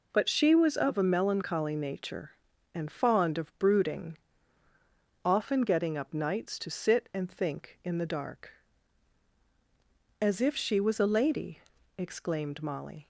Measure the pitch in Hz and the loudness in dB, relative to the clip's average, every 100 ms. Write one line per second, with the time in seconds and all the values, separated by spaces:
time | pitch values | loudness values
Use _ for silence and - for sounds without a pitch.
0 | _ 214 - - 302 320 330 - 277 - | _ -2 0 2 6 6 4 2 0 2
1 | 185 175 196 196 - 165 151 151 143 139 | 2 2 2 0 -2 -2 -2 -4 -4 -8
2 | - 87 - _ _ _ _ 170 151 - | -10 -10 -12 _ _ _ _ -8 -8 0
3 | 240 220 170 165 156 _ 196 202 170 143 | 4 4 2 0 -6 _ 4 4 2 -4
4 | 165 160 _ _ _ _ _ _ _ _ | -10 -14 _ _ _ _ _ _ _ _
5 | _ _ 180 196 - 269 220 165 165 151 | _ _ 0 0 2 0 2 2 0 -4
6 | 139 156 151 202 - - 185 - - 233 | -6 -4 -2 -4 -6 -12 -10 -4 2 2
7 | - 196 185 - 175 139 - - 180 170 | 0 -6 -6 -4 -4 -4 -12 -12 -6 -4
8 | 165 156 131 - - - _ _ _ _ | -4 -4 -6 -12 -20 -20 _ _ _ _
9 | _ _ _ _ _ _ _ _ _ _ | _ _ _ _ _ _ _ _ _ _
10 | _ _ 208 190 262 - - 202 208 214 | _ _ 0 2 0 0 -2 0 2 2
11 | 202 220 285 285 170 160 _ _ _ - | 2 4 2 0 -6 -14 _ _ _ -10
12 | 180 - - 160 147 143 147 139 139 156 | -8 -6 -4 -2 -2 -6 -6 -6 -10 -14